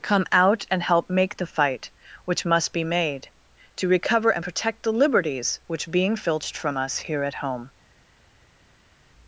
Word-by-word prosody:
Come 200 Hz, -2 st, +2 dB
out 195 Hz, +4 st, +5 dB
and 185 Hz, -2 st, +1 dB
help 170 Hz, 0 st, +2 dB
make 185 Hz, +2 st, +1 dB
the 180 Hz, -, -3 dB
fight 145 Hz, -6 st, -1 dB, 0.3 s
which 180 Hz, 0 st, -1 dB
must 170 Hz, -1 st, +2 dB
be 170 Hz, -, -1 dB
made 160 Hz, -5 st, -2 dB, 0.5 s
to 185 Hz, -, -2 dB
recover 225 Hz, +6 st, +3 dB
and 170 Hz, -, -3 dB
protect 190 Hz, +6 st, -4 dB
the 225 Hz, -, 0 dB
liberties 180 Hz, -, +2 dB
which 165 Hz, -1 st, -5 dB
being 185 Hz, +5 st, +2 dB
filched 155 Hz, -6 st, -3 dB
from 145 Hz, -3 st, -3 dB
us 135 Hz, 0 st, -2 dB
here 150 Hz, -3 st, -4 dB
at 140 Hz, 0 st, -3 dB
home. 130 Hz, -2 st, -6 dB
175 Hz, 160 wpm, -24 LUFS, 150-190 Hz, 0.5 s, out